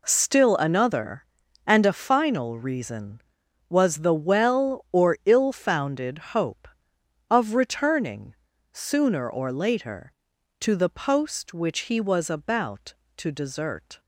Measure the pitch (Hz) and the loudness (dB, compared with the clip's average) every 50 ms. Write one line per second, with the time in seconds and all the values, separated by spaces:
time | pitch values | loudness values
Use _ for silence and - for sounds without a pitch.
0 | _ - - - - - - 269 269 240 196 - 151 160 165 190 233 240 180 123 | _ -2 0 0 0 2 4 6 6 6 4 4 2 2 2 2 2 2 0 -4
1 | 110 - - 135 _ _ _ _ _ _ _ _ _ 202 214 214 202 202 185 - | -6 -6 -12 -14 _ _ _ _ _ _ _ _ _ 4 4 6 6 4 0 0
2 | - - 262 277 320 302 247 147 120 117 117 113 120 131 127 127 117 - 117 110 | -2 0 0 2 2 0 -2 -2 -4 -6 -8 -8 -6 -6 -6 -6 -6 -8 -8 -10
3 | 104 101 104 117 _ _ _ _ _ _ _ _ _ _ 170 185 185 180 151 151 | -10 -12 -14 -18 _ _ _ _ _ _ _ _ _ _ 2 4 4 4 2 0
4 | 156 175 165 156 151 175 196 208 226 240 254 262 269 269 262 - _ _ - 180 | 2 2 2 2 2 0 2 2 4 2 2 2 0 -2 -4 -6 _ _ 2 4
5 | 180 175 165 - _ 196 226 254 269 269 254 - - 214 175 151 143 143 139 131 | 4 4 2 2 _ 4 4 6 4 2 -4 -4 -2 -2 0 0 -2 -4 -6 -6
6 | 127 123 139 165 - - - 226 180 117 - _ - - _ _ _ _ _ _ | -6 -8 -8 -10 -16 -4 -2 -2 -2 -2 -6 _ -20 -20 _ _ _ _ _ _
7 | _ _ _ _ _ _ 226 247 233 214 214 254 254 - - - - 294 320 302 | _ _ _ _ _ _ 4 4 4 2 0 0 0 0 -2 -2 0 0 0 0
8 | 220 131 101 104 101 - - _ _ _ _ _ _ _ _ - - - - 294 | -2 -4 -8 -10 -14 -18 -20 _ _ _ _ _ _ _ _ -14 -6 -2 0 2
9 | 294 262 196 139 123 113 - 131 131 131 127 139 180 226 247 208 - 120 104 90 | 2 2 2 0 -2 -4 -4 -4 -4 -4 -4 -2 -2 -2 -2 -2 -4 -10 -12 -12
10 | - - _ _ _ _ _ _ _ _ _ _ - 226 208 175 185 175 _ - | -14 -20 _ _ _ _ _ _ _ _ _ _ -2 0 2 2 0 -2 _ -4
11 | - - 277 285 302 - - - - - - 165 170 165 - - - - 233 226 | -2 0 0 0 0 -4 -8 -12 -12 -12 -8 -4 -4 -4 -4 -6 -6 -4 -4 -4
12 | 214 196 185 175 160 - 160 151 - - 226 233 180 113 101 - _ - _ _ | 0 0 -2 -2 -2 -4 -6 -6 -4 -4 -4 -4 -4 -6 -10 -12 _ -20 _ _
13 | _ _ _ - - 165 143 - 143 135 - - 156 156 104 78 _ _ - _ | _ _ _ -8 -8 -8 -6 -6 -8 -8 -6 -6 -6 -6 -6 -8 _ _ -20 _
14 | _ | _